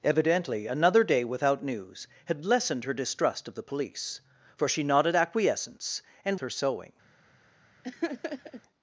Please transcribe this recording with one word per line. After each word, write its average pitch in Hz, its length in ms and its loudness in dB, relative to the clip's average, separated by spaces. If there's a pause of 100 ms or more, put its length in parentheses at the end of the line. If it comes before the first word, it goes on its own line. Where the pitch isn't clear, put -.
Evidently 147 640 2
another 170 360 4
day 147 200 4
without 127 400 0
news 101 440 -8 (180)
had 156 200 -4
lessened 180 400 0
her 135 80 -2
distrust 123 540 -2
of 110 80 -14
the 110 80 -8
police, - 580 -8 (360)
for 147 100 2
she 151 160 0
nodded 147 320 4
acquiescence - 840 0 (240)
and 196 140 -2
her 127 100 -4
sewing. 123 420 -4 (1900)